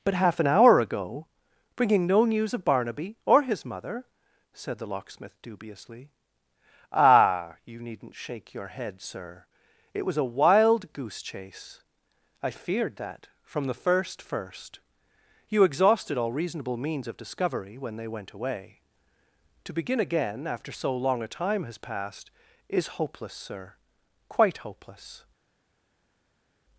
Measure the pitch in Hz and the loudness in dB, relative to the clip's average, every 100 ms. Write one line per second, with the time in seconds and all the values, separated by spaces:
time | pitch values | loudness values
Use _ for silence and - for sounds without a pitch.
0 | - 185 185 - 143 160 247 160 110 107 | 0 2 2 2 2 8 8 8 4 -4
1 | 92 127 160 _ _ _ _ - 233 202 | -6 -8 -12 _ _ _ _ -2 2 2
2 | 175 202 233 214 220 233 175 131 117 117 | 4 4 4 0 -2 -2 2 2 0 -6
3 | 190 - - 262 262 214 131 95 120 226 | -10 -6 4 4 4 -6 -6 -10 -8 -12
4 | - _ _ _ _ - - 113 107 98 | -14 _ _ _ _ -14 -10 -8 -6 -8
5 | - - 101 _ 120 101 110 101 - 117 | -8 -16 -16 _ -16 -14 -14 -16 -16 -18
6 | 143 _ _ _ _ _ _ _ _ - | -20 _ _ _ _ _ _ _ _ 4
7 | 143 123 101 90 85 - - 113 117 107 | 8 10 8 2 -6 -18 -18 -12 -12 -12
8 | 117 - - 117 - 120 98 - 117 95 | -14 -14 -12 -12 -10 -12 -10 -8 -8 -10
9 | - 107 87 90 _ _ _ _ _ - | -14 -12 -12 -16 _ _ _ _ _ -4
10 | - 147 131 120 156 202 220 226 180 - | -2 0 -2 4 6 6 6 2 -2 -10
11 | 117 - - 101 95 - - - _ _ | -10 -10 -12 -12 -12 -16 -20 -20 _ _
12 | _ _ _ _ 131 - - 214 190 - | _ _ _ _ -8 -6 -4 -2 -2 -6
13 | 101 90 - _ _ 151 135 120 180 185 | -10 -10 -20 _ _ -4 -2 -2 2 2
14 | 185 - - 120 95 - - - _ _ | 0 -14 -8 -6 -6 -14 -18 -20 _ _
15 | _ _ _ _ _ 214 185 143 190 226 | _ _ _ _ _ 4 4 6 6 6
16 | - 131 117 127 175 170 123 120 143 151 | 0 -2 0 -2 -4 -4 -4 -4 -2 -4
17 | 117 104 113 - 180 127 98 120 127 107 | -6 -10 -14 -4 -2 -2 -8 -8 -8 -8
18 | 113 110 95 101 127 107 101 101 _ _ | -8 -8 -10 -8 -6 -6 -10 _ _ _
19 | _ _ _ _ _ _ - 156 147 254 | _ _ _ _ _ _ -8 -6 -2 -2
20 | 151 165 113 110 160 120 - - 143 127 | 0 0 -2 -4 -6 -8 -10 -6 -4 0
21 | 131 123 110 - 180 214 123 - - 107 | 0 -2 -4 -4 -2 -2 -4 -12 -8 -6
22 | 101 - - _ _ _ _ - 160 - | -6 -10 -20 _ _ _ _ -4 -4 -4
23 | 151 - 104 - - 101 95 _ _ _ | -6 -6 -12 -12 -12 -12 -12 _ _ _
24 | _ _ _ - 208 - 110 - - 98 | _ _ _ 4 4 2 -12 -14 -18 -20
25 | - - _ _ _ _ _ _ _ _ | -20 -20 _ _ _ _ _ _ _ _
26 | _ _ _ _ _ _ _ | _ _ _ _ _ _ _